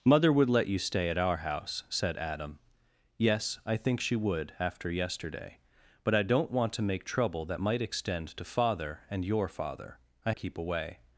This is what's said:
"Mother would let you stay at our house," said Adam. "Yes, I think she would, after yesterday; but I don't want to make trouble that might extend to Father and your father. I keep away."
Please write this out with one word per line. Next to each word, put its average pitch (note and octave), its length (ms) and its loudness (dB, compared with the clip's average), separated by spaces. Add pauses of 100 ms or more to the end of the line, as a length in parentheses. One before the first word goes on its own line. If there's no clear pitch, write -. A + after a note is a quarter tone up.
"Mother D#3 300 6
would C#3 160 6
let A#2+ 160 4
you G2 140 0
stay F2 300 0
at E2+ 100 0
our F2+ 180 2
house," D#2 500 -6
said - 300 -2
Adam. D2+ 400 -6 (640)
"Yes, A2 480 0
I A2 100 0
think B2 220 0
she - 160 0
would, F#2 420 0
after F2 320 -4
yesterday; F2 680 -6 (460)
but G#2+ 120 2
I G#2 80 4
don't B2 260 2
want A#2 240 0
to - 80 -4
make G2 220 0
trouble E2+ 420 -2
that E2 160 -4
might A2+ 220 0
extend E2+ 460 -4
to - 140 -12
Father E2+ 580 0 (100)
and F#2+ 120 -2
your G2+ 240 0
father. D2 520 -8 (260)
I A2+ 60 2
keep - 260 -4
away." E2 420 -4 (180)